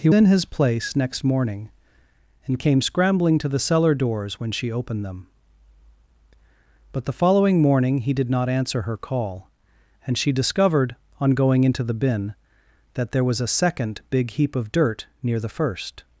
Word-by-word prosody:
He 160 - +4
in 215 +1 +8
his 190 -3 +5
place 120 -4 -1
next 130 0 -1
morning, 115 -6 -1 0.8
and 130 -2 -2
came 135 0 +3
scrambling 175 +3 +2
to 145 -1 -3
the 140 - -1
cellar 160 +2 +3
doors 110 -6 -3
when 115 -2 -5
she 120 +2 -3
opened 115 -3 -5
them. 95 -2 -11 1.7
But 130 - -6
the 140 - -5
following 190 -2 +4
morning 135 -1 +3
he 140 +4 -1
did 135 -2 -2
not 125 -1 0
answer 130 -2 -1
her 115 0 -5
call, 100 -6 -6 0.6
and 125 -2 -1
she 145 - +1
discovered, 135 -1 +2 0.2
on 135 -1 +3
going 130 -1 +3
into 130 0 +2
the 120 -2 -3
bin, 110 -4 -2 0.6
that 120 -3 -4
there 130 -2 +1
was 125 -1 0
a 120 - -2
second 125 - 0
big 125 -3 0
heap 140 +5 -2
of 115 -4 -4
dirt 145 -11 0 0.2
near 115 -2 -1
the 115 0 -6
first. - - -5
130 Hz, 175 wpm, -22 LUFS, 115-145 Hz, 1.7 s, in